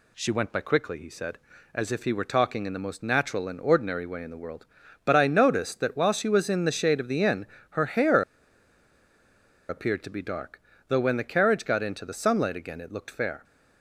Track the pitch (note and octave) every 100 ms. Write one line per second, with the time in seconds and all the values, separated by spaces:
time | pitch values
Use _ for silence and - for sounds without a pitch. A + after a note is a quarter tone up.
0 | _ - - A2 G#2 F#2+ - D3+ - E2
1 | E2 - E2+ - _ - _ - G#2+ A#2+
2 | B2 G#2 F#2+ B2+ A#2+ A#2 G2 F#2+ G2 -
3 | A2+ C3 - G#2 F#2 F2 C3 E3 G#2 F2
4 | F2 F2+ E2 E2 E2+ D#2+ - _ - -
5 | - D3 C#3 E3+ B3 G2+ E2+ - B2 C#3+
6 | F#3 G#3 A3 G#3 F#3+ F#3+ E3 - E3 D3
7 | B2 C#3 G3+ G2+ G#2 - _ - D3 -
8 | D4+ E3+ - _ _ _ _ _ _ _
9 | _ _ _ _ _ _ - F2 A#2+ G2+
10 | - G2+ E2+ F2 C2 - _ _ _ C3
11 | B2 B2 A#2 F3 G#3 G#3 - A2 G#2 G2
12 | F#2 - G#3+ A3+ A2 F2 E2+ E2 E2+ G2+
13 | - - G#2+ D2 _ _ _ _